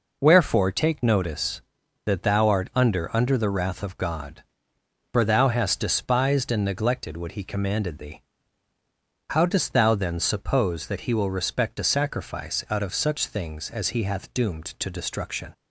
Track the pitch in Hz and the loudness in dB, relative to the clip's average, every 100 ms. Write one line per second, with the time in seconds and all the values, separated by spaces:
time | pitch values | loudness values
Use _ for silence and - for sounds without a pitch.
0 | _ _ 143 175 - 110 95 - 160 156 | _ _ 6 6 6 2 2 2 0 2
1 | 117 104 85 76 - - _ _ _ _ | 2 4 2 -4 -6 -8 _ _ _ _
2 | - 95 107 104 110 98 90 127 123 92 | -2 0 2 4 4 2 0 2 2 2
3 | 82 113 123 131 107 98 92 - 98 - | 0 0 2 2 2 0 -2 -2 -6 -4
4 | 87 82 71 - _ _ _ _ _ _ | -4 -4 -8 -14 _ _ _ _ _ _
5 | _ 123 110 110 135 113 104 - 101 - | _ 0 2 4 4 2 0 -2 -2 -4
6 | - 123 135 143 - 110 98 95 110 127 | 0 0 2 0 0 0 0 0 0 -2
7 | - 80 85 - 95 101 98 107 95 76 | -6 -6 -6 -6 -6 -2 0 0 -2 -6
8 | 73 - _ _ _ _ _ _ _ _ | -12 -14 _ _ _ _ _ _ _ _
9 | _ _ - 156 175 185 - 127 110 107 | _ _ -4 0 2 2 2 2 4 4
10 | 90 85 - 104 - 139 98 82 - 98 | 0 0 -2 -2 0 2 2 -2 -4 -6
11 | - 113 98 92 - - 113 - 95 143 | 0 0 0 0 -2 -2 -2 -2 -2 0
12 | 147 - - - - - - 107 98 - | -2 -4 -8 -10 -6 -8 -2 -2 -2 -2
13 | 151 151 - 107 80 76 - 113 98 120 | -2 -2 -4 -4 -4 -8 -8 -6 -2 -2
14 | 98 98 - 123 113 80 78 - 95 87 | -2 -4 -4 -2 -2 -2 -10 -8 -6 -6
15 | - - 104 - - - _ | -6 -6 -6 -8 -10 -16 _